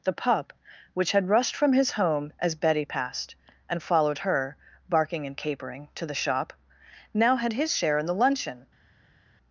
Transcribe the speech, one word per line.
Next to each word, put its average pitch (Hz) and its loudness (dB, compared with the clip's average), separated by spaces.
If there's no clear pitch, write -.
The 185 0
pup, 196 0
which 180 0
had 190 2
rushed 233 2
from 285 2
his 262 2
home 151 0
as 165 0
Betty 156 0
passed - -8
and 170 -4
followed 151 2
her, 147 -2
barking 156 0
and 139 -10
capering, 139 -8
to 170 -8
the 147 -6
shop, 135 -2
now 233 4
had 233 -2
his 302 -2
share 151 0
in 156 -2
the 175 -2
luncheon. 190 0